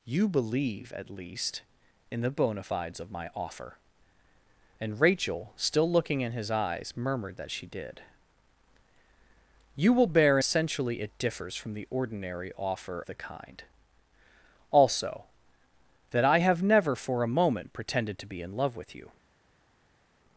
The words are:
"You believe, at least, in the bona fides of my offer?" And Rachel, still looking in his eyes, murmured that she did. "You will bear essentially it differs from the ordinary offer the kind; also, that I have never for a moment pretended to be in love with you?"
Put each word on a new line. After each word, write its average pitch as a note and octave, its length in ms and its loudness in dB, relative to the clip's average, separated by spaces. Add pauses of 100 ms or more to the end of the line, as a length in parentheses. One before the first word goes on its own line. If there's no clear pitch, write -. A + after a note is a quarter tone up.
"You E3 220 2
believe, A#2+ 640 0
at F#2+ 160 -8
least, - 520 -8 (480)
in A#2 120 -4
the B2 100 0
bona A#2 320 0
fides F2 400 -6
of F#2 100 -10
my F2 240 -8
offer?" D#2 400 -10 (1040)
And G#2+ 220 -6
Rachel, C#3+ 560 0
still D#3+ 340 0
looking D#3+ 300 2
in A#2+ 100 -2
his A2 200 -6
eyes, G2 440 -2
murmured A#2+ 420 -4
that D2+ 140 -10
she - 160 -10
did. E2 340 -10 (1700)
"You F3+ 180 4
will A#3+ 140 6
bear D3 320 6
essentially C3+ 640 0
it - 160 -8
differs F#2 380 -4
from A2 180 -8
the G#2 160 -8
ordinary G2 640 -6
offer F#2 540 -4
the F#2+ 80 -10
kind; - 500 -14 (1040)
also, - 560 4 (840)
that B2 140 4
I D3+ 140 6
have F3+ 240 4
never F#3+ 320 6
for B2 280 -2
a A2+ 60 2
moment B2+ 440 2
pretended A2 460 -2
to G#2+ 80 -14
be F#2+ 140 -8
in F#2 140 -8
love B2+ 220 0
with - 180 -12
you?" G#1+ 160 -16 (1300)